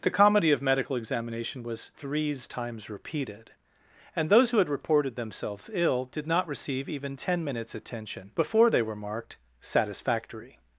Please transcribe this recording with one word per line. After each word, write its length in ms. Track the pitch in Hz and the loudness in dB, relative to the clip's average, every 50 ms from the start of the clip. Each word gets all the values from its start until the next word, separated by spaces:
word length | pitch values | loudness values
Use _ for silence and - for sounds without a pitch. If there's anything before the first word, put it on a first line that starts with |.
The 80 | - 190 | 0 0
comedy 400 | - - 202 208 208 208 175 160 | 6 6 6 6 6 4 4 4
of 100 | 147 120 | 2 4
medical 340 | 139 135 135 135 131 - 139 | 4 2 2 2 2 -2 -4
examination 680 | 123 113 - 135 120 117 117 117 117 113 - - 131 | -4 -2 -2 -2 -2 -2 -4 -6 -6 -6 -6 -8 -8
was 280 | 117 117 117 110 - - | -8 -6 -6 -6 -8 -10
threes 580 | _ - - 139 143 151 156 147 147 131 - | _ -12 -8 -6 -4 -2 -2 -2 -2 -4 -6
times 420 | - - 127 120 120 117 110 - - | -6 -6 -6 -6 -6 -6 -8 -8 -10
repeated, 600 | 107 98 _ - - 147 135 110 101 110 113 - _ _ _ _ _ _ _ _ _ _ - - _ | -10 -10 _ -6 -4 -4 -4 -4 -8 -14 -18 -20 _ _ _ _ _ _ _ _ _ _ -20 -8 _
and 140 | 175 156 156 | -4 2 6
those 200 | 196 233 262 - | 6 6 6 6
who 80 | - | 2
had 120 | 226 175 147 | 2 2 2
reported 460 | 147 135 - - 156 147 143 135 113 | 0 -4 0 2 2 2 2 0 -4
themselves 540 | 123 117 110 - - - 110 104 98 - - 220 | -4 -6 -6 -4 -4 -4 -4 -6 -8 -10 -6 -4
ill 320 | 175 175 160 131 123 131 | 0 2 2 2 0 -2
did 200 | 127 - 156 135 | -4 -8 -8 -4
not 220 | 156 165 175 180 | 0 0 0 0
receive 420 | 170 143 - - - 131 131 135 170 | -2 -6 -4 -4 -2 -4 -4 -4 -4
even 280 | 160 139 139 139 139 | -6 -6 -6 -6 -6
ten 280 | 131 - - 180 175 165 | -4 -2 -2 -2 -2 -2
minutes' 300 | 147 123 117 117 - - | -4 -4 -4 -6 -6 -8
attention 580 | 110 _ - 117 113 107 - - 104 95 98 _ | -10 _ -8 -10 -8 -8 -8 -10 -10 -12 -6 _
before 360 | - 151 - - 220 233 233 | -2 -2 2 6 6 6 6
they 120 | 165 127 | 6 4
were 140 | 113 110 107 | 2 2 -4
marked 400 | 104 104 104 107 117 - _ - _ _ _ _ _ | -6 -6 -4 -4 -6 -6 _ -18 _ _ _ _ _
'Satisfactory.' 1000 | - - - 123 110 104 98 - - 131 120 113 - - - 113 113 131 - _ _ _ _ | -8 2 4 4 4 4 -2 -4 0 0 0 0 -2 -6 -12 -12 -12 -14 -20 _ _ _ _